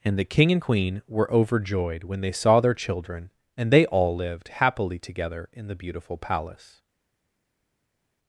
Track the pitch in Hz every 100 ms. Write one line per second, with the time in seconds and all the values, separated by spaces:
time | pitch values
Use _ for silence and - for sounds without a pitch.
0 | 107 98 95 - 160 180 - 110 92 98
1 | _ 110 - 117 110 117 98 98 87 82
2 | 90 98 95 - 113 113 123 117 - 90
3 | 85 85 87 _ _ - 113 143 165 95
4 | 90 87 87 85 - - 131 - 95 87
5 | - 90 85 82 85 120 104 92 90 80
6 | - 87 - 87 82 - - _ _ _
7 | _ _ _ _ _ _ _ _ _ _
8 | _ _